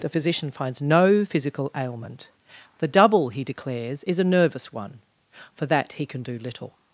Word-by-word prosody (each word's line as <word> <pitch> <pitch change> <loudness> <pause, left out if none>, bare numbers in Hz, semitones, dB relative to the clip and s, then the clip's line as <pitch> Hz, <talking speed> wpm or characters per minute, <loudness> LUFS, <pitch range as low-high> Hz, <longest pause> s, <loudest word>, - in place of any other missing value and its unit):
The - - -4
physician 165 -2 -1
finds 135 0 -7
no 185 +8 +5
physical 145 -6 -3
ailment. 120 -3 -9 0.5
The 160 - -1
double, 195 - +6
he 135 +3 -7
declares, 130 0 -8
is 180 -1 -2
a 190 - +3
nervous 175 -8 +2
one. 115 +2 -12 0.5
For - - -5
that - - 0
he 150 - -6
can 135 -1 -10
do 120 -1 -9
little. 120 +1 -13
140 Hz, 175 wpm, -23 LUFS, 125-170 Hz, 0.5 s, double